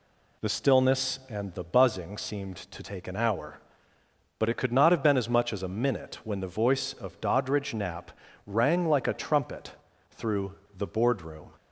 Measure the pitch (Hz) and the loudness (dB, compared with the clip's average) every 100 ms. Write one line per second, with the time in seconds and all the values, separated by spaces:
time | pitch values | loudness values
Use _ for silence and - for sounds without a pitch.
0 | _ _ _ _ 107 - 139 131 127 131 | _ _ _ _ -4 0 4 6 6 2
1 | - - - 107 101 90 82 123 127 98 | -2 -8 -8 -6 -6 -8 0 4 4 2
2 | 85 104 - 104 98 92 - - - 98 | -8 -10 -8 -6 -6 -10 -14 -14 -10 -8
3 | 90 95 117 90 76 - _ _ _ _ | -6 0 0 0 -6 -14 _ _ _ _
4 | _ _ _ _ 110 - 123 123 156 170 | _ _ _ _ 0 0 0 4 4 4
5 | 147 139 110 120 120 101 92 98 135 - | 4 2 2 0 0 -4 -4 -2 -2 -2
6 | 135 - 110 101 92 107 117 135 - - | -8 -12 -6 -4 -4 0 2 2 -2 -8
7 | 98 - 104 117 135 139 131 110 95 85 | -12 -4 0 0 2 -2 -2 -4 -4 -6
8 | - - - - - 101 127 175 170 147 | -12 -20 -20 -20 -4 0 2 2 2 2
9 | 123 107 - 147 127 78 - - _ _ | 0 -4 0 0 0 -10 -12 -20 _ _
10 | _ - 113 101 98 87 _ 92 98 110 | _ -6 -2 0 -2 -8 _ -6 -4 2
11 | 120 107 80 78 90 - _ | 2 0 -6 -12 -16 -20 _